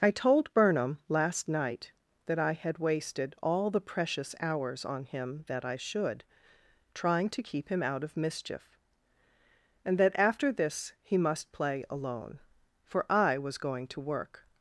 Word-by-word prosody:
I 205 - +9
told 265 +8 +5
Burnham 155 - +6
last 155 +2 +2
night 150 -7 -2 0.3
that 165 0 0
I 155 - +3
had 160 +1 -4
wasted 155 -3 -1
all 180 +6 +2
the 210 -1 +1
precious 165 -7 -3
hours 140 -6 -2
on 135 -1 -5
him 135 +3 -7
that 130 -1 -4
I 125 0 -3
should, 200 - -3 0.7
trying 175 +3 +2
to 255 +4 -5
keep 145 -9 -6
him 185 -2 0
out 135 +1 -1
of 155 -1 -8
mischief; 160 0 -5 1.1
and 185 0 +1
that 190 0 +7
after 225 +8 +4
this 155 -9 -2
he 195 - +1
must 155 -2 +1
play 140 -4 -2
alone, 130 -5 -7 0.5
for - - -2
I 195 -10 +5
was 140 -1 -5
going 130 -3 -4
to 145 - -9
work. 145 0 -6
155 Hz, 160 wpm, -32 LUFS, 140-185 Hz, 1.1 s, I